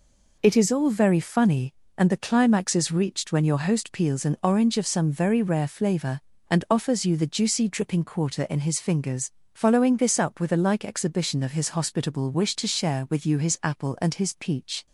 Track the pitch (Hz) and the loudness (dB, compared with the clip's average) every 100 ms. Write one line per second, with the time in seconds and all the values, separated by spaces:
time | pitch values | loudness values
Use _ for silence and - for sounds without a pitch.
0 | _ _ _ _ 214 226 202 262 294 214 | _ _ _ _ 4 4 2 2 0 2
1 | 202 175 - - 226 139 131 - - - | 2 2 0 2 2 2 -4 -10 -20 0
2 | 185 190 - 240 247 208 185 175 160 165 | 2 2 0 2 4 4 2 -2 0 -2
3 | 190 - - 160 151 143 165 226 - - | -2 -4 -2 0 2 0 0 -2 -4 -2
4 | 160 135 151 147 185 202 226 220 190 185 | 0 0 -2 0 0 2 2 0 -2 0
5 | 160 143 180 233 190 160 147 - 208 180 | 0 0 0 2 0 0 -2 -2 -2 0
6 | 135 131 - - _ 175 - 226 - 233 | -2 -6 -10 -20 _ 0 2 0 0 -2
7 | 185 160 156 - 220 - 220 - 202 175 | 0 0 0 0 -2 0 -2 -2 -2 -2
8 | 160 - 147 - 139 147 151 151 - 160 | -2 -2 -4 -2 -2 -2 -2 -4 -2 -2
9 | 139 127 - - - - 220 240 254 247 | -2 -6 -8 -14 -20 0 2 4 4 2
10 | 240 - 165 - 170 170 180 214 - - | 2 0 -2 -2 0 2 2 0 -4 -4
11 | 180 180 165 139 131 151 151 170 156 - | -2 -2 -2 -2 -2 -4 -4 -4 -4 -4
12 | 151 139 135 147 202 - 214 - 170 135 | -4 -4 -2 0 -2 -2 -4 -2 -2 -2
13 | 135 151 156 147 165 - 160 147 139 - | -2 -2 0 0 0 -2 -4 -4 -6 -2
14 | 170 - 190 - - 135 - - - | -2 -2 -6 -4 -4 -4 -6 -12 -10